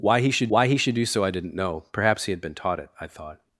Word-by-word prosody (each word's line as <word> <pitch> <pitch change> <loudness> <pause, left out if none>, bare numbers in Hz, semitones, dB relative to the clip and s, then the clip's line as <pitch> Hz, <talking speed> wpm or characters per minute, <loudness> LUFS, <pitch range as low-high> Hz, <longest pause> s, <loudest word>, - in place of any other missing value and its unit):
Why 120 - +4
he 135 +2 +2
should 125 -3 +1
why 115 +3 +5
he 140 +2 +3
should 130 -2 +1
do 115 0 0
so 110 -3 +1
I 95 - +1
didn't 90 -1 -8
know; 90 -4 -4
perhaps 110 +1 +1
he 100 - -2
had 90 - -6
been 80 -2 -10
taught - - -3
it, - - -13
I - - -11
thought. 75 0 -16
105 Hz, 315 wpm, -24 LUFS, 90-120 Hz, -, why